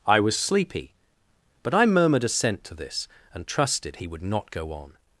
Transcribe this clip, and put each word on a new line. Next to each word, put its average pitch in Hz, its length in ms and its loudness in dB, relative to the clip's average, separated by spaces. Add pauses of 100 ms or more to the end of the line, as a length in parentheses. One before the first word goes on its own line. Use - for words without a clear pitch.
I 107 140 6
was 107 180 2
sleepy, 185 540 -2 (720)
but 120 100 -2
I 220 120 6
murmured 170 380 4
assent 110 420 -2
to - 80 -16
this, 80 340 -10 (260)
and 85 120 -10
trusted - 520 -2
he 92 100 -10
would 82 160 -10
not 104 280 -4
go 80 200 -8
on. 73 220 -12 (280)